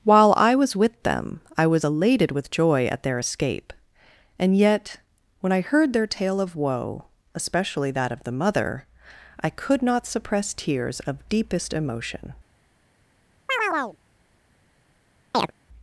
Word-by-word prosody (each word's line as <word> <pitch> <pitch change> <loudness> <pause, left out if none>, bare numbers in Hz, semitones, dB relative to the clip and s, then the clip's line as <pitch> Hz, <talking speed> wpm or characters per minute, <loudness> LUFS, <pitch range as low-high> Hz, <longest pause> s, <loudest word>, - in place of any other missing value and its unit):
While 215 -1 +9
I 225 +4 +6
was 270 -5 +2
with 220 +3 +1
them, 180 -4 -3 0.2
I 160 +1 +5
was 160 -1 +3
elated 160 - +3
with 140 0 -5
joy 155 -6 +3
at - - -4
their 130 -3 -2
escape, 120 - -3 0.6
and 185 +1 +3
yet, 210 +1 +3 0.4
when 190 -1 -1
I 185 -1 +3
heard 295 - +3
their 225 -3 +2
tale 190 -2 -2
of 180 -3 -3
woe, 135 -4 -4 0.3
especially 160 -6 -2
that 130 -2 -2
of 125 - -12
the 120 - -7
mother, 190 +11 -1 0.6
I - - 0
could 275 0 -1
not 245 -1 +1
suppress 205 -3 -2
tears 130 -5 -4
of 140 -1 -8
deepest 215 -5 -2
emotion. 135 -7 -6
185 Hz, 135 wpm, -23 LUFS, 140-215 Hz, 0.6 s, While